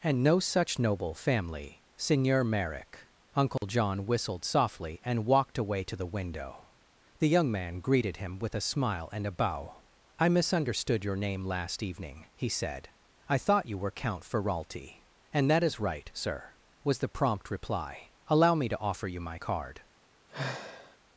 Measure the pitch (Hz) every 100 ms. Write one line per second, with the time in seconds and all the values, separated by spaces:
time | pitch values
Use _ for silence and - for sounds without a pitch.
0 | 165 131 131 180 - 185 170 - 117 98
1 | 87 82 - 120 85 78 71 - _ -
2 | - 143 131 135 117 107 85 71 - -
3 | - _ _ - 135 - 101 117 104 95
4 | 98 120 - 90 - 147 117 - 82 82
5 | 123 120 107 135 131 - 104 98 92 92
6 | 90 101 90 78 67 - - _ _ _
7 | _ _ 156 175 147 104 87 90 127 131
8 | 107 - 95 95 110 107 - 147 123 92
9 | 82 107 101 87 107 76 78 - _ _
10 | _ - 170 175 170 175 127 107 - 113
11 | 101 98 101 95 95 92 87 - 98 87
12 | 80 73 - - 120 - 87 65 - _
13 | _ _ - 139 - 202 - 98 98 -
14 | 123 90 - 117 101 87 78 82 67 -
15 | _ _ _ 147 139 160 170 - 104 76
16 | - - - 69 - - _ _ 143 135
17 | 110 - 135 104 - 101 - 101 73 -
18 | - _ - 151 165 165 123 - 104 92
19 | 98 87 85 82 - 90 65 - - _
20 | _ _ _ - 131 127 - - - -
21 | _